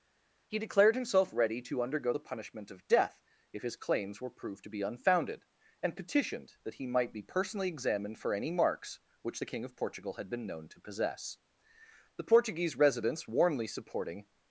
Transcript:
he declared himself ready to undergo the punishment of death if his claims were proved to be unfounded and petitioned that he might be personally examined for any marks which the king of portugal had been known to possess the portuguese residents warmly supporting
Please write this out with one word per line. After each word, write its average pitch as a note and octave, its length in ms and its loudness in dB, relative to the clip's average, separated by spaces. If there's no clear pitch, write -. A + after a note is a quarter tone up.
he G#3+ 120 -4
declared G#3 360 6
himself G#3+ 380 2
ready A2+ 300 2
to B2 200 -2
undergo B2 300 0
the A#2+ 100 0
punishment A2 500 -10
of F#2 180 -14
death G3+ 340 4
if G#2+ 100 -8
his A#2+ 160 -6
claims G#2 420 -2
were B2+ 100 -8
proved G#2 340 -10
to G#2+ 60 -12
be G2+ 120 -4
unfounded A#2+ 640 0
and E3+ 140 -2
petitioned A2 580 -4
that A2 120 -8
he C3+ 100 -8
might B2 280 0
be G#2+ 80 -8
personally G3 460 -4
examined A2 500 -2
for A2+ 160 -2
any A#2+ 180 -2
marks C#3 480 0
which - 180 -6
the - 80 -4
king A#2 180 -6
of B2+ 120 -12
portugal G2 380 -4
had G2+ 140 -8
been A#2+ 180 -6
known D#2+ 240 -8
to F2 100 -20
possess G2+ 580 -6
the D#3 80 -8
portuguese F3 520 4
residents B2+ 520 2
warmly B2+ 400 2
supporting G2 600 -6